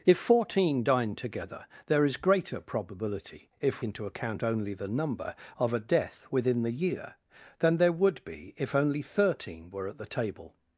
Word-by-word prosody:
If 180 -1 +8
fourteen 195 - +4
dine 120 -4 +2
together - - -8 0.2
there 150 -1 +5
is 140 -3 +1
greater 190 +2 +2
probability, 105 -1 -6
if 135 -1 0
into 105 -2 -5
account 110 +2 -5
only 110 -3 -1
the 100 0 -7
number, 125 +3 -3 0.2
of 120 -1 +1
a 120 - 0
death 155 +10 0
within 125 -2 +2
the 115 - 0
year, 180 +10 -3 0.4
than 165 0 +4
there 175 0 +6
would 195 +3 +2
be 80 -2 -12
if 140 -2 -3
only 145 +1 +3
thirteen 145 - -1
were 95 0 -6
at - - -12
the - - -9
table. - - -5
125 Hz, 175 wpm, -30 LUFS, 105-165 Hz, 0.4 s, If